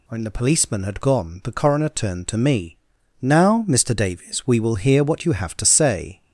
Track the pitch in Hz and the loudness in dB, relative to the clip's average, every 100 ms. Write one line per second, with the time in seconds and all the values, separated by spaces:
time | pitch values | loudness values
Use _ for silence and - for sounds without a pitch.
0 | _ 113 110 - 123 165 - 107 98 98 | _ -8 -8 -2 0 0 0 -4 -6 -2
1 | 135 131 82 87 - - 147 147 151 - | 0 0 -2 -10 -10 0 0 2 -2 -2
2 | 104 90 90 110 135 123 85 _ _ _ | -4 -4 -4 0 0 0 -4 _ _ _
3 | _ _ 127 156 190 226 214 127 - 110 | _ _ 2 4 6 2 2 0 0 0
4 | 98 87 - - - 120 113 113 135 135 | -2 -4 -10 -8 0 2 2 0 2 2
5 | 143 160 170 98 90 - - - 151 90 | 2 -2 -2 -4 -6 -2 0 2 2 0
6 | 80 92 _ | -8 -16 _